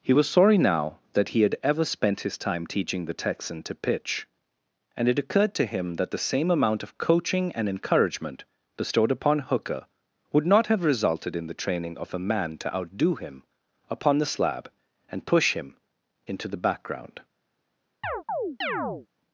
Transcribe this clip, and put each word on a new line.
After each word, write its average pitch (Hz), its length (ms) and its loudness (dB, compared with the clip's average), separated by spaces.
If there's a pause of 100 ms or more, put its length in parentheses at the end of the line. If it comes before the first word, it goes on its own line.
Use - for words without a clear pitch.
He - 120 2
was 143 180 6
sorry 202 280 8
now 82 420 2 (120)
that 101 180 2
he 113 120 2
had 101 200 4
ever 151 220 2
spent - 380 -2
his - 160 -6
time 87 280 -4
teaching 92 380 -4
the 82 100 -6
Texan - 500 -6
to - 120 -8
pitch, - 500 -4 (720)
and 120 140 0
it 127 100 2
occurred 202 360 0
to 127 100 2
him 90 300 -4
that 92 140 -2
the - 80 -6
same 151 320 -2
amount 117 340 2
of - 140 -16
coaching 175 540 0
and 107 160 -2
encouragement 95 760 0 (320)
bestowed 113 340 2
upon 147 280 2
Hooker 113 480 -4 (440)
would 151 140 2
not 208 220 4
have 202 160 0
resulted 101 520 0
in 82 120 -4
the - 120 -8
training 85 380 -4
of - 160 -8
a 90 60 -4
man 92 380 -2
to - 160 -6
outdo 98 420 -2
him 69 280 -12 (460)
upon 143 300 2
the 151 60 0
slab 73 440 -2 (420)
and 95 140 -8
push - 280 2
him 69 220 -8 (500)
into 101 220 -8
the 95 100 -6
background. 87 640 -4 (2250)